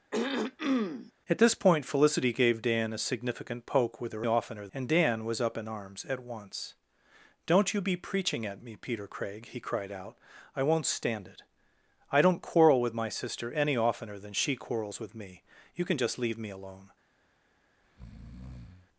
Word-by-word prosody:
At 170 Hz, -, +1 dB
this 230 Hz, 0 st, +8 dB
point 165 Hz, -9 st, +4 dB
Felicity 145 Hz, -4 st, +4 dB
gave 120 Hz, -2 st, +3 dB
Dan 115 Hz, -2 st, +1 dB
a 110 Hz, -, -6 dB
significant 120 Hz, 0 st, -4 dB
poke 115 Hz, -2 st, +1 dB
with 120 Hz, -2 st, -6 dB
her 110 Hz, +2 st, -4 dB
oftener, 115 Hz, -3 st, -1 dB
and 130 Hz, -2 st, -6 dB
Dan 135 Hz, -10 st, +3 dB
was 115 Hz, +1 st, -2 dB
up 115 Hz, -1 st, -1 dB
in 110 Hz, -1 st, -7 dB
arms 100 Hz, -3 st, -9 dB
at 130 Hz, -2 st, -4 dB
once. 110 Hz, -5 st, -9 dB, 0.7 s
"Don't 185 Hz, +4 st, +4 dB
you 205 Hz, -, 0 dB
be 190 Hz, -1 st, 0 dB
preaching 180 Hz, -, -2 dB
at 100 Hz, -1 st, -8 dB
me, 120 Hz, -2 st, -12 dB
Peter 110 Hz, -2 st, -6 dB
Craig," 105 Hz, +4 st, -8 dB
he 125 Hz, -, -9 dB
cried 100 Hz, -3 st, -4 dB
out. 95 Hz, -2 st, -11 dB, 0.4 s
"I 135 Hz, -, 0 dB
won't 155 Hz, +1 st, +2 dB
stand 105 Hz, -6 st, -1 dB
it. -, -, -19 dB, 0.7 s
I 140 Hz, +1 st, +6 dB
don't 185 Hz, 0 st, +5 dB
quarrel 160 Hz, -6 st, +6 dB
with 120 Hz, -1 st, -1 dB
my 115 Hz, -1 st, -2 dB
sister 120 Hz, 0 st, -5 dB
any 145 Hz, -2 st, +2 dB
oftener 115 Hz, -3 st, -1 dB
than 105 Hz, +1 st, -14 dB
she 135 Hz, +7 st, +1 dB
quarrels 110 Hz, -4 st, -5 dB
with 110 Hz, -2 st, -10 dB
me. 95 Hz, -5 st, -14 dB, 0.3 s
You 175 Hz, -, -2 dB
can 185 Hz, -4 st, 0 dB
just 120 Hz, -1 st, 0 dB
leave 115 Hz, -2 st, -2 dB
me 110 Hz, -2 st, -7 dB
alone." 95 Hz, 0 st, -13 dB
120 Hz, 170 wpm, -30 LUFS, 110-145 Hz, 0.7 s, this